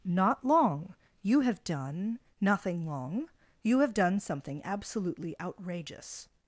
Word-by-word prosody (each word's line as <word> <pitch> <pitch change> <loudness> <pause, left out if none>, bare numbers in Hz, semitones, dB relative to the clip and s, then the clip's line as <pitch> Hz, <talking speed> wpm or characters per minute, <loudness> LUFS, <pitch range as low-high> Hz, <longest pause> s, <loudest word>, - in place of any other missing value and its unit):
'Not 190 +3 +3
long! 195 - +4 0.3
You 235 +9 +5
have 245 -7 0
done 170 - -4 0.2
nothing 190 -4 +1
long? 155 - -5 0.3
You 240 +3 +4
have 285 -5 +4
done 195 -2 +4
something 145 -5 -6
absolutely 180 -5 -4
outrageous. 180 -3 -8
190 Hz, 120 wpm, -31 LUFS, 165-220 Hz, 0.3 s, You